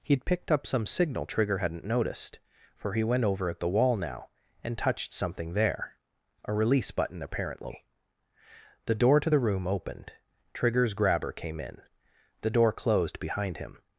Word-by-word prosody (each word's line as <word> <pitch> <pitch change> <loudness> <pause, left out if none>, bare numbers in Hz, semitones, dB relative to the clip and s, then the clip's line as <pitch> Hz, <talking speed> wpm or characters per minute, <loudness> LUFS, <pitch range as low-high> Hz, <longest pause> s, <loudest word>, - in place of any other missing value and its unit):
He'd 140 -3 +1
picked 180 -1 -1
up 145 -2 +3
some 120 -5 +1
signal 155 - +2
Trigger 105 -3 0
hadn't 85 -2 -4
noticed, 115 +2 -2 0.4
for 105 - -5
he 110 0 +1
went 120 +2 +1
over 95 -4 0
at 85 0 -7
the 85 - -1
wall 115 +7 +3
now 75 - -6 0.3
and 115 - -4
touched - - -1
something 85 0 -1
there. 110 +2 0 0.5
A 105 - -3
release 115 +5 +2
button - - -3
apparently. - - -7 1.0
The 115 - +2
door 125 +7 +6
to 160 - -1
the 150 -2 +5
room 100 -6 0
opened. 95 -2 -5 0.4
Trigger's 120 -2 +2
grabber 105 -2 +1
came 80 -1 -8
in. - - -10 0.6
The 110 - 0
door 115 -1 +5
closed - - 0
behind 100 -4 -4
him. - - -11
110 Hz, 165 wpm, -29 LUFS, 95-125 Hz, 1.0 s, door